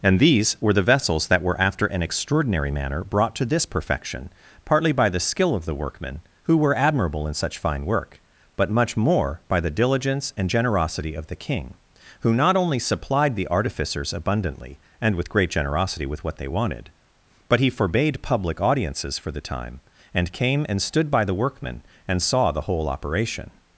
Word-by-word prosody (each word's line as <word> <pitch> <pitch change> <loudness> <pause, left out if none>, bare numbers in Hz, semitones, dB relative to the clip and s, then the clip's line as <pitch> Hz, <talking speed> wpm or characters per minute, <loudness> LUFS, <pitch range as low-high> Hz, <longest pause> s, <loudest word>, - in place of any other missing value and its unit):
And 95 -1 +6
these 140 -9 +6
were 105 -2 +3
the 100 - +4
vessels 95 - +3
that 90 0 +4
were 90 0 -1
after 95 +2 +2
an 95 -3 -2
extraordinary 95 - 0
manner 70 +3 -4
brought 105 +3 0
to 135 - -1
this 160 +7 +1
perfection, - - -5 0.3
partly 155 +1 +4
by 130 -7 +4
the 90 -1 -2
skill 165 - +2
of 80 - -5
the 80 - -4
workmen, 70 +2 -8 0.2
who 165 - +4
were 145 -2 +3
admirable 105 - +1
in 75 - -4
such 75 - -4
fine 70 -1 -3
work, - - -3 0.3
but - - +1
much 120 +1 +2
more 80 -8 +1
by 95 - +2
the 85 -1 -2
diligence 135 - 0
and 95 -3 -1
generosity 85 -9 0
of 80 +1 -9
the - - -9
king, 65 - -6 0.5
who 115 - +3
not 175 +11 +4
only 170 -9 +1
supplied 140 +3 +1
the 95 -3 -3
artificers - - -2
abundantly, 75 -8 -4 0.2
and 110 -3 +2
with 85 -1 -4
great 95 -5 +2
generosity, 75 0 -1
with 75 +2 -8
what - - -6
they 70 - -8
wanted, 70 - -4 0.6
but 120 +1 +5
he 135 - +5
forbade 130 - 0
public 85 -4 -2
audiences 70 - 0
for - - -8
the - - -8
time, - - -9 0.3
and 90 0 0
came 135 +7 +1
and 100 -1 -1
stood 155 - +1
by 110 - +4
the 95 -2 -2
workmen, - - -4 0.2
and 90 -2 0
saw 130 -1 +3
the - - -4
whole 80 -6 -2
operation. 85 +12 -3
100 Hz, 190 wpm, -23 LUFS, 80-130 Hz, 0.6 s, And